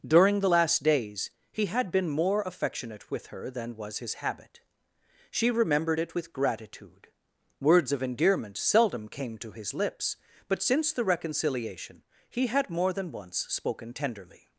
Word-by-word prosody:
During 190 Hz, +6 st, +7 dB
the 195 Hz, -1 st, +2 dB
last 170 Hz, -5 st, +5 dB
days 120 Hz, -10 st, +1 dB, 0.2 s
he 215 Hz, -, 0 dB
had 205 Hz, 0 st, -1 dB
been 190 Hz, -2 st, +2 dB
more 180 Hz, +8 st, +2 dB
affectionate 125 Hz, -, -5 dB
with -, -, -5 dB
her -, -, -8 dB
than 120 Hz, -2 st, -6 dB
was 105 Hz, -1 st, -6 dB
his -, -, -6 dB
habit; -, -, -5 dB, 0.7 s
she 235 Hz, +1 st, +2 dB
remembered 160 Hz, -8 st, +2 dB
it 165 Hz, +1 st, -3 dB
with 170 Hz, -1 st, -5 dB
gratitude. 135 Hz, -5 st, -4 dB, 0.5 s
Words 160 Hz, +1 st, +6 dB
of 135 Hz, -2 st, -1 dB
endearment 125 Hz, -, +1 dB
seldom 200 Hz, -, +4 dB
came 115 Hz, -2 st, -7 dB
to 110 Hz, 0 st, -9 dB
his 105 Hz, -3 st, -5 dB
lips, -, -, -1 dB, 0.3 s
but 195 Hz, -, 0 dB
since 300 Hz, +4 st, +3 dB
the 240 Hz, -4 st, -2 dB
reconciliation 155 Hz, -, -2 dB, 0.3 s
he 255 Hz, +1 st, 0 dB
had 270 Hz, 0 st, +1 dB
more 180 Hz, +2 st, 0 dB
than 185 Hz, -3 st, -5 dB
once 90 Hz, -3 st, -3 dB
spoken 115 Hz, +1 st, -3 dB
tenderly. 120 Hz, -, -7 dB
160 Hz, 160 wpm, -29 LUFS, 120-190 Hz, 0.7 s, During